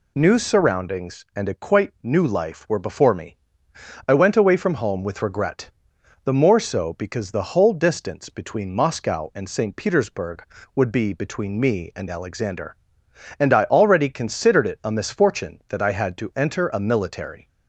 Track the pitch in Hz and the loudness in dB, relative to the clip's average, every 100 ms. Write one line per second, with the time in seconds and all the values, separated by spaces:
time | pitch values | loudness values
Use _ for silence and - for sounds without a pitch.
0 | _ 135 160 233 - 208 151 92 90 95 | _ 2 4 4 2 4 4 0 -4 -8
1 | 90 - _ - 98 92 - 202 - _ | -8 -14 _ -6 -4 -6 2 2 2 _
2 | 113 160 156 95 82 82 - 104 101 - | -2 0 0 -2 -6 -10 -6 -4 -4 2
3 | 135 92 85 _ _ _ _ - - - | 4 4 -8 _ _ _ _ -20 -20 -10
4 | - 139 190 220 190 185 190 135 107 95 | 0 4 4 6 4 2 0 -2 -4 -4
5 | 98 98 107 98 92 - - _ _ _ | -6 -4 -6 -4 -6 -8 -20 _ _ _
6 | _ _ - 135 160 220 - 110 82 - | _ _ -2 4 6 6 2 -4 -4 -6
7 | 107 123 95 104 90 175 208 170 170 - | -8 -8 -6 -6 -2 4 4 4 0 0
8 | 101 82 - - 92 113 95 95 156 - | -10 -12 -14 -14 -10 -8 -6 -2 -2 -2
9 | - 82 78 101 95 - 110 - 208 175 | -4 -6 -8 -12 -8 -4 -4 -4 -2 0
10 | 107 - 85 85 - - - - 123 120 | -2 -6 -8 -10 -18 -20 -8 -2 0 0
11 | 107 92 101 - 101 101 131 98 82 - | -2 -4 -8 -6 -6 -2 -2 -2 -8 -12
12 | 92 87 90 - 107 87 78 _ _ _ | -10 -10 -10 -8 -6 -6 -12 _ _ _
13 | _ _ - - 143 117 101 147 208 180 | _ _ -20 -2 4 4 4 4 6 4
14 | 143 - 113 - 226 190 104 - 110 110 | 2 -4 -8 0 4 4 0 -4 -4 -4
15 | - - 196 - 82 - _ 95 101 98 | -4 0 0 0 -12 -14 _ -4 -4 -2
16 | 101 87 110 - 156 185 175 101 104 117 | -6 -6 -8 -4 -4 -2 -4 -4 0 -2
17 | 90 - 76 80 _ _ | -2 -8 -12 -14 _ _